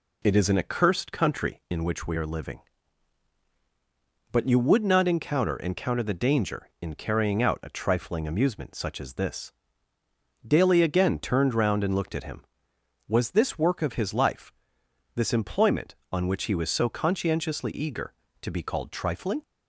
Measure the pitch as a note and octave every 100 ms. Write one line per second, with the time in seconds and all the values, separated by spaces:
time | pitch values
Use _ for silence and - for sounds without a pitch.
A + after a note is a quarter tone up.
0 | _ _ G#2+ G2 F#2+ G2 - - F3 F#3
1 | - - D#3 - - - _ E2+ E2 E2
2 | - E2 D#2 D#2+ D2+ - _ _ _ _
3 | _ _ _ _ _ _ _ _ _ _
4 | _ _ _ A#2+ B2 B2 B2 A3+ G#3 F#3
5 | F3+ F3 - C#3+ F#2 C2+ F2+ F2+ - A#2+
6 | G#2+ F2+ B2 D3 G2 A1 - _ E2 D#2
7 | - A2 G#2+ G2+ A#2+ C#2+ - - - F#2
8 | - E2 D#2 E2+ C3 G#2+ - - - -
9 | C2 - F#2+ - - _ _ _ _ _
10 | _ _ _ _ A2+ D3+ F#3 F3 E3 F3+
11 | F#3 D#2 - B2+ C#3 A2+ G#2+ G#2 G2 G2
12 | F#2+ E2 - - _ _ _ _ _ _
13 | - A2+ B2 G3 C4 - E3 F3+ D3 -
14 | G2 A2 C3 - - _ _ _ _ _
15 | _ - A2+ A#2 G#2+ - G#3+ D#2 - -
16 | _ F2+ F2+ F#2+ - F2+ E2 - A#2+ -
17 | D#3+ F#3 E3 D#3+ D#3+ D3+ A#2+ - D#3 A2+
18 | - _ _ _ - E2+ - D#2+ B1+ -
19 | F2 F2 F#3 C#4 _ _